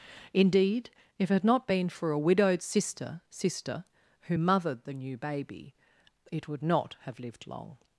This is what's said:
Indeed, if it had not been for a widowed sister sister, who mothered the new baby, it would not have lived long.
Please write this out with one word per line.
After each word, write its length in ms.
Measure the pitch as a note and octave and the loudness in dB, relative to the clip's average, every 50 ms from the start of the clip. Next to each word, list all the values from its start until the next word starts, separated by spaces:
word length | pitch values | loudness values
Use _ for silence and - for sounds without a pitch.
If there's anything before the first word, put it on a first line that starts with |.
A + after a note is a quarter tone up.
| - - - - - - - | -20 -20 -20 -20 -20 0 4
Indeed, 560 | F#3+ F#3+ F#3+ E3 G3 F#3+ F#3+ G#3+ B3 A#3 - _ _ _ _ _ - | 4 4 6 6 6 4 4 2 -2 -6 -8 _ _ _ _ _ -4
if 100 | G3 D#3+ | 2 2
it 40 | G3 | 2
had 100 | F#3+ E3+ | 4 4
not 240 | A3 B3 C4 - | 4 4 4 2
been 220 | - F#3+ F#3 F3+ F3 | 0 0 0 0 -2
for 220 | - - E3+ D#3+ | -4 -2 -2 -2
a 80 | D3 D3 | 0 2
widowed 420 | D3+ E3+ F#3 F#3+ G3+ F#3+ F#3 F3 | 4 4 4 6 4 4 2 0
sister 600 | - - - G#3+ - - - - B2+ - D#3 E3+ _ _ | -2 0 0 0 0 0 -6 -8 -8 -8 -8 -12 _ _
sister, 560 | - - - F#3 - - - - - - - _ _ _ _ _ _ _ | -10 -2 -2 -2 -2 -4 -8 -6 -8 -8 -8 _ _ _ _ _ _ _
who 160 | _ - F3 | _ -4 -2
mothered 480 | D#3+ E3 F3+ G3 F#3+ E3 E3 C3 A#2 _ | 0 2 2 2 2 2 -2 -4 -4 _
the 100 | C#3+ C#3 | -12 -10
new 240 | C3+ C3 C3+ C3 | -10 -8 -10 -8
baby, 560 | A2+ - D3+ D3 C#3+ C#3 - G2 E2+ - C#3+ _ _ _ _ _ _ _ _ _ _ _ - | -8 -6 -6 -6 -6 -6 -8 -12 -16 -16 -20 _ _ _ _ _ _ _ _ _ _ _ -8
it 160 | - D3+ - | -8 -8 -6
would 140 | - D3 C3+ | -6 -8 -4
not 340 | D3+ D#3+ F3 D3 - - - _ | 0 0 2 0 0 -4 -14 _
have 180 | - C3+ B2 B2 | -14 -14 -12 -10
lived 260 | B2+ A#2+ - - - | -12 -12 -12 -14 -14
long. 320 | - B2 - A2+ G#2+ B2 _ _ _ _ | -12 -12 -12 -12 -14 -18 _ _ _ _